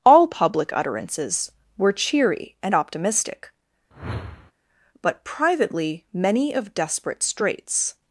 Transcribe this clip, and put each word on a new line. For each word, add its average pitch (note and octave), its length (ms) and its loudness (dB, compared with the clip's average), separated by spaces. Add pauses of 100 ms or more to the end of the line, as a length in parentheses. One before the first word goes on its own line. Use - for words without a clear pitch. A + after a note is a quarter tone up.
All E4 240 10
public D#3+ 460 -2
utterances B2 760 -4 (260)
were G3 160 2
cheery A#3 680 0
and G3 100 -2
optimistic, - 760 -2 (1500)
but - 240 -2
privately G3 880 -2
many G#3 400 0
of G#3+ 220 -6
desperate - 500 -4
straits. - 720 -4 (160)